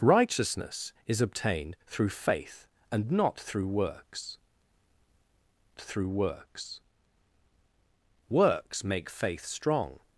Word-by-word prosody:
Righteousness 230 - +4
is 115 +1 +1
obtained 85 -7 0
through 110 -3 0
faith, - - -2 0.2
and 110 +4 -1
not 200 +2 +4
through 100 -3 -3
works 100 0 -3 1.4
through 95 -2 -3
works. 95 0 -3 1.5
Works - - +4
make 95 -4 -2
faith - - -3
strong. 150 - -1
100 Hz, 90 wpm, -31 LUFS, 95-120 Hz, 1.5 s, Righteousness